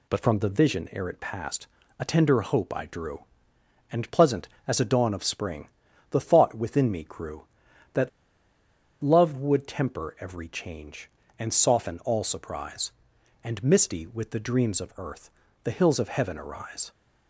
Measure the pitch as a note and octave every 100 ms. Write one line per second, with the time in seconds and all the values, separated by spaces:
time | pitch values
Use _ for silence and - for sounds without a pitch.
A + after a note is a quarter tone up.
0 | _ G#2 B2+ G#2 G#2 G2 D3+ F#2 E2 -
1 | F2+ - - G2 D#2 - - _ _ -
2 | - D#3+ D3+ B2+ G2+ B2+ F2+ D2 D#2 E2+
3 | D#2+ C#2+ _ _ _ _ _ _ _ A#2
4 | A2+ - D#3+ G#2 - _ - A#2 A#2 B2+
5 | A#2 G2 - - G2+ D2+ D2+ _ _ _
6 | _ C#3+ - E3+ A#2+ A2 A2 C#3+ B2+ F2
7 | D#2 - D#2+ D#2 - _ _ _ _ -
8 | C3 _ _ _ _ _ _ _ _ _
9 | C#3+ E3 F3 C3+ C#3+ C#3 C#3 - C3 -
10 | D#2+ - F#2+ F2+ E2 - F#2 D#2+ D2+ -
11 | - _ _ _ A2+ - - A#2 - E2+
12 | - A2 G2+ G2 - D#2+ D2 - - _
13 | _ _ _ _ A2+ A2 B2+ G3 - E2+
14 | E2 A2+ A2 A2+ G#2+ B2 A#2 F#2+ F2+ -
15 | F2 - - _ _ _ - - F3+ B2+
16 | A2+ - G2 D2+ D2 C#2 - - - _
17 | _ _